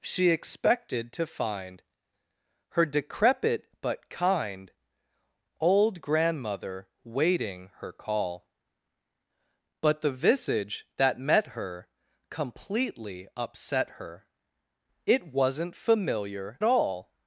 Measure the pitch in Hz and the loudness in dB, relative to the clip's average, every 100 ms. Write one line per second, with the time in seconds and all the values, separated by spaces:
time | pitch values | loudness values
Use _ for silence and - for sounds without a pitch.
0 | - - 180 165 - - 208 247 - 123 | -2 2 4 2 -2 0 2 2 0 -6
1 | 117 - 160 - 113 101 92 92 _ _ | -4 -6 -6 -2 -4 -4 -8 -14 _ _
2 | _ _ _ _ _ _ _ - 160 143 | _ _ _ _ _ _ _ 0 2 0
3 | 139 - 226 262 156 117 _ _ 127 - | -4 2 2 4 0 0 _ _ -4 -4
4 | _ - 180 180 107 95 95 _ _ _ | _ 0 2 2 -2 -8 -14 _ _ _
5 | _ _ _ _ _ _ 165 196 220 180 | _ _ _ _ _ _ 2 4 2 -2
6 | 147 156 165 160 113 98 98 95 95 _ | 0 2 2 0 -4 -4 -6 -8 -12 _
7 | 117 120 170 175 110 90 92 - 95 - | -8 0 2 2 -2 -6 -14 -12 -12 -10
8 | - 107 92 90 _ _ _ _ _ _ | -4 -2 -2 -6 _ _ _ _ _ _
9 | _ _ _ _ _ _ _ _ 156 151 | _ _ _ _ _ _ _ _ 0 2
10 | 147 127 170 269 - 113 101 - - - | -2 2 2 2 0 -2 -2 -10 -12 0
11 | 135 - 135 180 147 123 98 90 - _ | 0 2 2 2 0 -8 -8 -8 -14 _
12 | _ _ _ - 135 - - 214 262 - | _ _ _ -6 -6 -6 -6 -4 -4 -6
13 | 107 92 95 - 120 - - 131 - - | -10 -10 -12 -8 -6 -6 -2 -2 -2 -6
14 | 87 87 _ _ _ _ _ _ _ _ | -12 -14 _ _ _ _ _ _ _ _
15 | - 247 175 131 131 135 175 - - 220 | 2 2 2 0 2 0 -6 -4 2 2
16 | 175 110 101 98 98 123 214 254 110 92 | 2 -2 -4 -6 -8 -2 2 2 0 -4
17 | - _ | -12 _